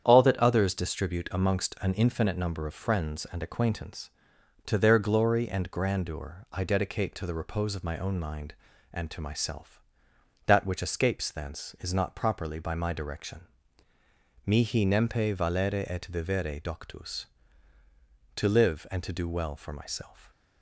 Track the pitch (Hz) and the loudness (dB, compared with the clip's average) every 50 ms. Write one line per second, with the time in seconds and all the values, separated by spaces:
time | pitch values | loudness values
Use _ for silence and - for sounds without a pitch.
0 | _ - 120 127 123 135 - - 117 123 120 113 101 92 - - 87 - - - | _ 10 10 10 10 8 4 6 4 4 6 6 4 4 2 -2 -4 -4 -2 -2
1 | 98 85 87 85 82 - - 92 95 95 95 92 - - - - - 95 92 101 | -2 -2 -2 -4 -4 -4 -2 0 2 2 2 0 -2 -6 -6 -2 -2 0 2 4
2 | 117 123 - - 117 101 85 87 90 85 82 80 78 76 - - - - 110 98 | 2 2 4 2 0 0 0 0 -2 -2 -2 -4 -6 -8 -8 -6 -2 0 0 0
3 | 80 78 76 78 - - - 85 85 - - - 120 117 104 - - - - - | 0 -2 -4 -8 -10 -10 -8 -8 -8 -6 -2 0 0 0 0 -2 -8 -12 -14 -16
4 | - - _ _ _ _ _ _ _ _ _ _ _ - 117 98 104 110 113 110 | -18 -18 _ _ _ _ _ _ _ _ _ _ _ -2 0 4 6 6 6 6
5 | 101 104 104 110 113 113 117 117 120 - - 98 90 - - 85 92 98 98 95 | 6 4 2 4 4 2 2 0 -2 -2 -2 -4 -4 -2 -2 -2 -2 0 0 -2
6 | 90 82 80 73 73 - 87 92 - _ - 95 95 87 101 98 101 - - 110 | -2 -4 -6 -8 -10 -12 -14 -16 -18 _ -6 -6 -2 0 0 0 0 -2 -2 -4
7 | 101 87 - - 98 87 82 82 78 - - 107 104 107 95 85 - 85 82 - | -4 -4 -4 -6 -6 -4 -4 -4 -6 -4 -4 -2 -2 -2 -4 -4 -4 -4 -4 -2
8 | 90 95 98 90 80 76 76 76 73 71 - _ _ - _ _ _ _ - 87 | -2 -2 -2 -2 -4 -4 -6 -8 -8 -10 -14 _ _ -20 _ _ _ _ -8 -8
9 | 82 80 - - 78 73 73 - - - 78 - - - - _ _ _ _ _ | -8 -6 -8 -8 -8 -8 -6 -6 -6 -6 -8 -10 -14 -18 -20 _ _ _ _ _
10 | _ _ _ _ _ _ _ _ _ - 101 101 - 95 92 - 90 - - - | _ _ _ _ _ _ _ _ _ 4 4 4 4 0 -4 -4 -4 -8 -2 0
11 | - 127 - - - - - 78 73 71 71 - - - - _ - 85 90 95 | 0 0 0 -2 -8 -8 -8 -8 -10 -10 -10 -12 -14 -16 -14 _ -6 -2 0 0
12 | 90 - _ - - 113 107 - 82 78 76 80 78 82 82 82 85 85 82 80 | 0 -2 _ -2 -2 -2 -2 -2 -6 -6 -6 -6 -4 -4 -4 -2 -2 -2 -2 -4
13 | 76 73 71 - - - - 80 85 _ _ _ _ _ _ _ _ _ _ _ | -6 -8 -8 -10 -12 -14 -16 -16 -18 _ _ _ _ _ _ _ _ _ _ _
14 | _ _ _ _ _ _ _ - _ 101 104 117 120 110 - 113 101 95 101 107 | _ _ _ _ _ _ _ -8 _ 4 4 4 4 4 2 2 4 4 4 4
15 | 117 110 - 120 107 107 101 90 87 85 87 92 95 101 101 101 98 - 90 87 | 2 2 0 0 0 0 0 0 0 0 2 0 0 0 -2 -4 -4 -4 -6 -8
16 | - - 87 85 80 90 95 95 85 78 73 73 - 85 78 - - - - - | -6 -6 -6 -6 -2 -2 -2 -2 -2 -4 -6 -6 -6 -8 -8 -8 -12 -16 -16 -16
17 | - - - - - _ _ _ _ _ _ - _ - _ - _ _ _ _ | -14 -12 -12 -12 -12 _ _ _ _ _ _ -20 _ -20 _ -20 _ _ _ _
18 | - _ - _ _ _ _ - - 101 104 117 117 92 78 76 - - 95 90 | -20 _ -20 _ _ _ _ 0 0 4 6 6 4 4 2 -4 -8 -6 -6 -4
19 | 85 - 85 90 87 85 82 85 82 78 71 - - - 73 71 - - - - | -4 -4 -6 -4 -4 -4 -2 -4 -4 -4 -6 -10 -10 -12 -12 -12 -10 -12 -12 -12
20 | - - - - - - _ _ _ _ _ _ | -12 -16 -18 -20 -20 -20 _ _ _ _ _ _